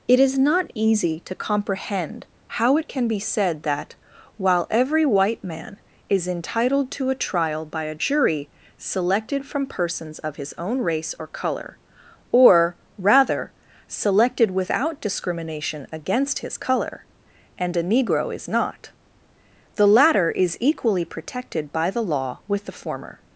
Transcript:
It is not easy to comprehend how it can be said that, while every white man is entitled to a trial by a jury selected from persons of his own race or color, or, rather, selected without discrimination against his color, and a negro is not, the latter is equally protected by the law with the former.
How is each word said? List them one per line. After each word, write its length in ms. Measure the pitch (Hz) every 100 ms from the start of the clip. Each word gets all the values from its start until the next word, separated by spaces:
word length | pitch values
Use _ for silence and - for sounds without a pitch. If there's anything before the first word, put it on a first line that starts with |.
| -
It 120 | 247
is 180 | 269 269
not 340 | 277 349 -
easy 460 | - 220 220 170 160
to 140 | -
comprehend 880 | 185 - 208 202 190 - 196 160 - - _ _
how 240 | - 240 294
it 120 | -
can 200 | 269 240
be 100 | 208
said 440 | - - 190 156
that, 300 | 160 147 156 - _ - - -
while 300 | 190 180 -
every 340 | 226 262 311
white 400 | 302 196 196 226
man 340 | 185 160 - 202 _ _ _
is 200 | 196 175
entitled 640 | 175 - 226 247 277 262
to 180 | - 262
a 40 |
trial 500 | 262 - 180 160 156
by 200 | 156 160
a 100 | 156
jury 580 | 156 - 294 240 151 143 _ - _
selected 680 | - 190 175 202 220 277
from 220 | 269 285 269
persons 520 | - 170 - 156 156
of 180 | 156 151
his 160 | 143 -
own 220 | 175 262
race 360 | 185 160 160 -
or 80 | 156
color, 520 | - 170 143 - - _ _ - - _
or, 460 | 247 254 170 170 - _ -
rather, 560 | 185 254 233 143 - _ _ - _
selected 640 | - 208 196 247 - 214
without 500 | 185 180 - 285 302
discrimination 880 | 196 - 190 170 160 156 - 151 -
against 480 | 160 147 226 277 -
his 180 | - -
color, 480 | - 254 151 - _ _ _ _ _ -
and 180 | 180
a 80 | 175
negro 500 | 175 240 226 151 135
is 140 | - -
not, 440 | 226 196 - - _ _ _ _ _ _ _ _
the 120 | - 202
latter 440 | 214 311 208 165
is 260 | - 180 -
equally 460 | 254 311 233 190
protected 680 | 170 - - 247 - 170 147
by 180 | 160 170
the 120 | 220
law 360 | 208 143 131 127 -
with 180 | 202
the 60 | -
former. 500 | - 165 135 - - _